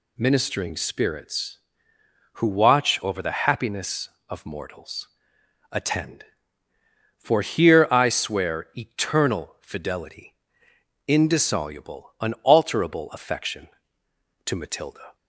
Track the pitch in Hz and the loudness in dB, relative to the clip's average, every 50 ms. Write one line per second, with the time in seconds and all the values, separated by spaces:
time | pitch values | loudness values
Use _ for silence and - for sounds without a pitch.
0 | _ _ _ - 117 131 139 131 - - - - 92 85 80 - - - - - | _ _ _ 0 2 2 4 2 0 -2 -4 -6 -6 -6 -4 -4 -4 -4 -2 -2
1 | 120 92 78 73 - - - - - - - _ _ _ _ _ _ _ _ _ | -2 -2 -2 -6 -10 -8 -8 -8 -6 -8 -12 _ _ _ _ _ _ _ _ _
2 | _ _ _ _ _ _ _ - 120 110 95 98 107 117 139 143 139 - - - | _ _ _ _ _ _ _ -4 -2 -2 2 4 6 6 6 6 2 0 -2 0
3 | - 98 92 - 82 82 - - - - 147 - 135 110 101 98 90 - - - | -4 -6 -6 -4 -6 -6 -4 0 0 0 0 0 -2 -6 -4 -6 -6 -6 -8 -8
4 | - - _ _ _ _ 104 - - 80 76 73 69 69 - - - - - - | -8 -12 _ _ _ _ -14 -12 -12 -12 -10 -10 -12 -12 -16 -20 -16 -12 -12 -12
5 | - _ _ _ _ _ _ _ _ _ _ _ _ _ - 90 _ - - 87 | -12 _ _ _ _ _ _ _ _ _ _ _ _ _ -8 -6 _ -4 -6 -6
6 | - - - - - _ _ _ _ _ _ _ _ _ _ _ _ _ _ _ | -6 -10 -16 -20 -20 _ _ _ _ _ _ _ _ _ _ _ _ _ _ _
7 | _ _ _ _ _ - 117 104 101 - - - 170 165 160 160 156 - 127 123 | _ _ _ _ _ -2 0 0 0 -4 0 4 6 8 8 8 6 6 4 2
8 | 127 120 - - - - 107 98 92 85 80 80 - _ _ 123 113 _ _ - | 4 2 2 0 -2 0 -2 -2 0 -2 -4 -6 -8 _ _ -16 -16 _ _ -6
9 | - - - 156 147 135 110 85 73 - _ _ _ - - 95 78 95 92 90 | -4 0 2 2 2 2 0 -2 -6 -12 _ _ _ -10 -10 -6 -4 -4 -4 -4
10 | 80 71 - - - - _ _ _ _ _ _ _ _ _ _ _ _ _ _ | -8 -12 -16 -20 -20 -20 _ _ _ _ _ _ _ _ _ _ _ _ _ _
11 | _ - 143 156 156 156 165 151 - - - 90 76 76 73 71 - - 73 67 | _ 2 4 4 4 4 4 0 2 0 0 -2 -2 -4 -8 -12 -14 -14 -14 -14
12 | - - _ _ 110 113 113 _ - 131 147 165 151 - - 113 90 82 - 85 | -16 -20 _ _ -6 -6 -6 _ 6 8 8 8 6 2 -2 -2 -2 -2 -4 -10
13 | 76 - - - - - 80 - - - - 73 - - _ _ _ _ _ _ | -10 -10 -12 -14 -8 -8 -8 -6 -6 -10 -12 -12 -16 -20 _ _ _ _ _ _
14 | _ _ _ _ _ _ _ _ _ - 110 90 76 - - - 78 69 - - | _ _ _ _ _ _ _ _ _ -6 -6 -6 -6 -8 -8 -8 -8 -12 -12 -16
15 | - - _ _ _ | -20 -20 _ _ _